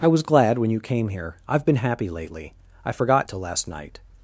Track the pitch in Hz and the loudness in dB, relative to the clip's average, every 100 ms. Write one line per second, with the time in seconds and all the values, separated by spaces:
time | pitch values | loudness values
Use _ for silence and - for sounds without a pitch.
0 | 165 160 - 151 110 120 113 110 - 123 | 4 4 4 6 6 2 0 -2 -2 -2
1 | 110 98 82 - - 147 156 135 123 117 | -2 -4 -10 -12 -4 0 2 2 0 -2
2 | 101 82 80 80 76 - _ - 117 - | -4 -6 -10 -12 -16 -20 _ -10 -8 -2
3 | 120 135 - 95 90 85 - 78 73 - | 2 2 2 -8 -6 -6 -6 -12 -14 -18
4 | - - | -20 -20